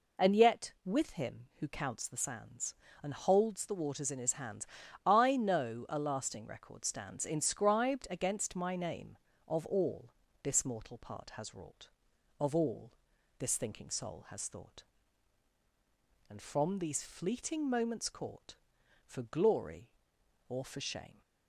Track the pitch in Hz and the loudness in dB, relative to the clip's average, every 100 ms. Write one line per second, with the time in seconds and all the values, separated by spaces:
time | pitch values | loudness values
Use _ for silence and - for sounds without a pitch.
0 | _ - 190 208 233 - - - 185 240 | _ 4 6 10 8 8 -10 -10 0 0
1 | 320 - 120 113 123 _ 151 - 139 110 | 0 -4 -6 -6 -18 _ -8 -4 -4 -4
2 | - 123 165 113 110 117 - - - - | -8 -4 -4 -4 -12 -8 -8 -8 -20 -10
3 | 147 135 - 196 220 190 - 196 147 135 | -8 -2 6 6 6 -2 -6 -2 -2 -2
4 | 139 131 120 - 123 104 - - - - | -4 -2 -2 -2 -8 -10 -14 -16 -18 -2
5 | 180 208 254 269 208 175 120 117 117 151 | 6 8 8 4 4 4 2 -4 -4 -2
6 | 147 135 - 110 113 107 - 98 - - | 0 -2 -4 -8 -10 -14 -14 -6 -6 -6
7 | 101 98 - 156 - - 208 214 254 277 | -10 -6 -2 0 0 2 4 4 2 -2
8 | - 180 185 208 - 185 180 185 175 139 | -6 -2 -2 0 -4 -2 -2 -2 -4 -6
9 | 104 98 _ _ - 160 160 196 160 - | -10 -18 _ _ -2 -2 2 2 2 -2
10 | 123 _ _ _ 139 - 135 113 - 120 | -14 _ _ _ 0 0 0 -6 -8 -16
11 | - 107 - - 107 107 - _ - _ | -10 -12 -10 -12 -12 -12 -16 _ -20 _
12 | _ _ _ _ 147 160 151 107 113 _ | _ _ _ _ 0 2 2 -2 -12 _
13 | _ _ _ _ 127 - 113 - - - | _ _ _ _ -2 0 -2 -6 -8 -6
14 | 113 85 - 95 - 95 - - _ _ | -6 -10 -14 -10 -10 -10 -16 -20 _ _
15 | _ _ _ _ _ _ _ _ _ _ | _ _ _ _ _ _ _ _ _ _
16 | _ _ _ 107 - 151 156 196 165 147 | _ _ _ -16 -4 2 2 2 -2 -2
17 | - - 170 247 - 320 285 240 233 226 | -6 -4 -2 -2 -4 -2 0 2 0 -2
18 | - - 113 - - - _ _ _ _ | -6 -6 -10 -10 -18 -20 _ _ _ _
19 | _ - 120 147 220 151 78 82 120 _ | _ -10 -4 4 6 6 -2 -10 -16 _
20 | _ _ _ _ _ 123 131 139 - - | _ _ _ _ _ -6 -6 -8 -6 -8
21 | - - _ _ | -12 -20 _ _